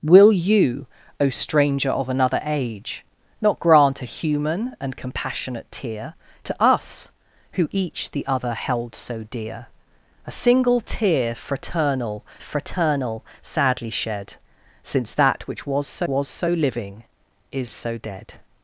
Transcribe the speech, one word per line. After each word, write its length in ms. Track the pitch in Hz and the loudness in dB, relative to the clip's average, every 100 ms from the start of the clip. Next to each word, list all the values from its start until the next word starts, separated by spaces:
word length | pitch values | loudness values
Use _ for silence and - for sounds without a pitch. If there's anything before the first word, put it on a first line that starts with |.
Will 280 | 151 185 208 | 8 10 10
you, 540 | 196 175 214 143 120 - _ - _ | 6 4 4 4 0 -8 _ -20 _
O 100 | 139 | 0
stranger 600 | - - 151 143 139 135 | 0 0 2 2 2 0
of 180 | 127 127 | 0 -2
another 320 | 131 131 127 | 0 2 0
age, 600 | 151 151 123 104 - - _ _ _ _ | -2 -2 -2 -6 -10 -14 _ _ _ _
Not 200 | 214 - | 0 2
grant 420 | 170 156 143 135 | 4 6 6 2
a 40 | |
human 680 | 123 - 156 147 151 175 247 254 | -8 -4 -2 0 -2 -4 -6 -6
and 160 | 135 | -8
compassionate 760 | - 127 - 127 - - 123 - | -6 -8 -6 -6 -6 -6 -8 -8
tear 440 | - 120 107 127 - _ - | -8 -8 -8 -10 -14 _ -10
To 100 | - - | -8 2
us, 520 | 233 240 - - - _ _ _ _ | 2 2 0 -2 -4 _ _ _ _
who 160 | - 98 | -2 -2
each 400 | 98 190 - - | -2 -4 -4 -4
the 140 | 143 | -4
other 280 | 135 131 123 | -2 -2 -2
held 420 | 117 - 123 120 | -4 -2 -2 -4
so 280 | - - 113 | -6 -6 -6
dear? 440 | 110 117 110 110 123 - _ _ _ _ | -8 -8 -8 -10 -16 -20 _ _ _ _
A 60 | - | -2
single 500 | - 240 254 247 247 | 2 4 4 2 0
tear 540 | - - 208 147 117 | -2 -2 0 0 -2
fraternal 920 | 117 - 135 - 170 147 135 117 107 - - | -6 -8 -6 -4 0 0 0 -4 -8 -12 -20
fraternal, 840 | - 147 - - 160 143 123 113 - - | -6 -6 -4 0 0 0 -2 -6 -12 -8
sadly 500 | - - 139 127 113 | -4 0 0 0 -4
shed, 440 | - 117 104 101 - _ _ _ _ | -6 -4 -6 -8 -16 _ _ _ _
Since 300 | - 135 117 | -2 0 0
that 340 | - 139 - - | 2 2 2 -8
which 180 | - | -10
was 220 | - 139 143 | -4 -2 0
so 220 | - 165 | -2 0
was 220 | 135 139 | -2 -2
so 220 | - 170 | -2 -2
living, 540 | 170 143 120 98 101 - _ _ _ _ | 0 0 -2 -8 -14 -20 _ _ _ _
is 180 | 135 123 | -4 0
so 260 | - 120 117 | 0 -2 -6
dead. 360 | 110 98 104 - - _ | -8 -10 -14 -20 -20 _